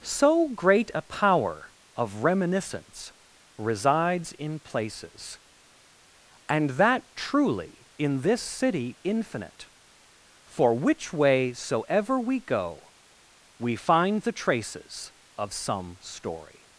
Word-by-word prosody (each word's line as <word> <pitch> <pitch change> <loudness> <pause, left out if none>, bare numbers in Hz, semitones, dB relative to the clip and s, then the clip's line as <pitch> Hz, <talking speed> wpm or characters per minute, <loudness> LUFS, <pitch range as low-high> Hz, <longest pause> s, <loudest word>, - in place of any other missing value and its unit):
"So 320 +4 +4
great 205 - +4
a 155 - -2
power 190 -6 +1 0.2
of 110 -2 -4
reminiscence 185 +2 -1 0.4
resides 155 - +1
in 155 +2 -8
places; 110 -7 -8 1.1
and 150 -1 +2
that 235 - +3
truly 285 -1 -1
in 140 -3 0
this 220 - +2
city 130 - -2
infinite, 215 +4 -5 0.8
for 120 -1 +3
which 300 - 0
way 135 -5 +4
soever 205 - -1
we 255 +1 -1
go, - - -5 0.6
we 120 0 -2
find 175 - +3
the 235 - -1
traces 115 - -4 0.2
of - - -6
some 90 -1 -5
story." 80 -3 -12
165 Hz, 105 wpm, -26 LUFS, -, 1.1 s, So